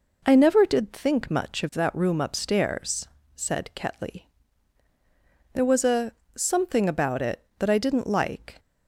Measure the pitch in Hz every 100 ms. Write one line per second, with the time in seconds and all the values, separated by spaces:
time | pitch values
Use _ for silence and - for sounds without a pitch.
0 | _ _ - 262 302 427 392 269 208 -
1 | 277 285 - 147 - - 160 165 165 156
2 | 180 165 139 - - 208 147 - - -
3 | - _ _ - - 143 - - - -
4 | - - _ _ _ _ _ _ _ _
5 | _ _ _ _ _ 254 254 262 254 240
6 | 233 _ _ - - 359 370 240 190 156
7 | 139 127 120 - _ _ 208 208 262 262
8 | - 196 - - - - _ _